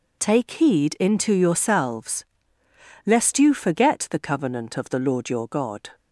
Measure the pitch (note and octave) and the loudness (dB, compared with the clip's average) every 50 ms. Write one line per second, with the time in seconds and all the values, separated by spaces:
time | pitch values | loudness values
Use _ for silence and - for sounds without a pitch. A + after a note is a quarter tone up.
0 | _ _ _ _ - - G#3+ A#3+ A#3+ - - - D#4+ D#4 G#3 D3+ C#3+ D3+ - _ | _ _ _ _ 0 2 2 2 2 -2 -2 2 2 4 4 4 2 0 -2 _
1 | F#3+ F#3+ A3 G3+ - - G3+ F#3 F3+ E3+ E3+ - - - G#3+ F3+ C#3 B2 A#2 A2 | 0 0 0 0 0 0 2 2 2 2 2 0 0 0 0 0 0 -2 -6 -8
2 | A2+ - - - - _ _ _ _ _ _ _ _ _ _ _ - - - - | -10 -10 -10 -10 -12 _ _ _ _ _ _ _ _ _ _ _ -20 -20 -20 -8
3 | _ G3+ A3 A#3 - - - - C#4+ D4+ C4+ - - G3 D#3+ - - G3+ - - | _ 2 2 2 2 0 2 4 4 4 4 2 -2 -4 0 2 2 2 2 -2
4 | - - - D#3 - - C#3+ C#3+ D3 B2+ B2 A#2+ A#2 G#2+ - C#3 B2 - - C3 | -6 -6 -6 -6 -4 -4 -4 -4 -4 -6 -6 -6 -8 -6 -8 -8 -6 -4 -4 -2
5 | C3 C#3 C3 B2 A#2 - B2+ A#2 A2+ A2+ - D3 C3+ A2+ G#2 G#2 - - - _ | 0 0 -2 -2 -4 -4 -4 -4 -4 -4 -4 -4 -4 -4 -8 -12 -14 -20 -20 _
6 | _ _ | _ _